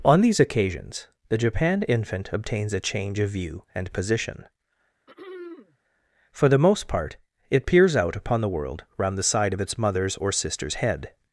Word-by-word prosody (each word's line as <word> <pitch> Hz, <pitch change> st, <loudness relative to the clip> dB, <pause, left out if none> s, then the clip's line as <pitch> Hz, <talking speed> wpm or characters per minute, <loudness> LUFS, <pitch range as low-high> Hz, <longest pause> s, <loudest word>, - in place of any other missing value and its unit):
On 150 Hz, +7 st, +8 dB
these 225 Hz, -5 st, +4 dB
occasions 105 Hz, -10 st, 0 dB, 0.2 s
the 110 Hz, -, +1 dB
Japan 160 Hz, -, +1 dB
infant 105 Hz, -, -2 dB
obtains 105 Hz, -1 st, -4 dB
a 95 Hz, -, 0 dB
change 100 Hz, +1 st, -4 dB
of 105 Hz, -1 st, +1 dB
view 90 Hz, -3 st, -8 dB
and 90 Hz, +1 st, -7 dB
position. 110 Hz, +4 st, -3 dB, 1.9 s
For 145 Hz, -, +4 dB
the 135 Hz, 0 st, +6 dB
most 190 Hz, +6 st, +4 dB
part -, -, -4 dB, 0.3 s
it 135 Hz, -1 st, +2 dB
peers 180 Hz, -3 st, +6 dB
out 125 Hz, -, +1 dB
upon 115 Hz, +2 st, -2 dB
the 100 Hz, -3 st, -2 dB
world 75 Hz, -, -7 dB
round 95 Hz, 0 st, -2 dB
the 95 Hz, -, +2 dB
side 105 Hz, -4 st, +2 dB
of 95 Hz, -, -7 dB
its 100 Hz, +2 st, -4 dB
mother's 95 Hz, -3 st, -1 dB
or 100 Hz, 0 st, -2 dB
sister's -, -, -2 dB
head. -, -, -3 dB
105 Hz, 170 wpm, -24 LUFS, 95-135 Hz, 1.9 s, On